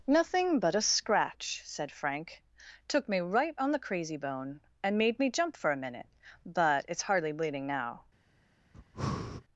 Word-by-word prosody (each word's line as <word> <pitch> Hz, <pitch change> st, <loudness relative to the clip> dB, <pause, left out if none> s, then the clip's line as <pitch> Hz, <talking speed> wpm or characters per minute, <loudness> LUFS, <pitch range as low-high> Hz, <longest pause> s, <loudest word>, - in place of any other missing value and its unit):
"Nothing 335 Hz, +2 st, +4 dB
but 170 Hz, -7 st, +2 dB
a 210 Hz, -, +3 dB
scratch," -, -, +3 dB
said -, -, -7 dB
Frank. 145 Hz, +4 st, -5 dB, 0.5 s
"Took 290 Hz, -2 st, +1 dB
me 195 Hz, -3 st, +1 dB
right 235 Hz, -, +1 dB
on 270 Hz, +1 st, +1 dB
the 295 Hz, -, +2 dB
'crazy 170 Hz, -, -4 dB
bone' 140 Hz, 0 st, -7 dB, 0.2 s
and 195 Hz, +1 st, +1 dB
made 225 Hz, +2 st, +3 dB
me 275 Hz, -1 st, +4 dB
jump 335 Hz, +4 st, 0 dB
for 160 Hz, -, 0 dB
a 140 Hz, -3 st, -1 dB
minute, 125 Hz, -2 st, -9 dB, 0.4 s
but 155 Hz, -5 st, +3 dB
it's 175 Hz, 0 st, -3 dB
hardly 180 Hz, -7 st, +1 dB
bleeding 150 Hz, -3 st, -3 dB
now." 135 Hz, -4 st, -4 dB
175 Hz, 155 wpm, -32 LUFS, -, 0.5 s, Nothing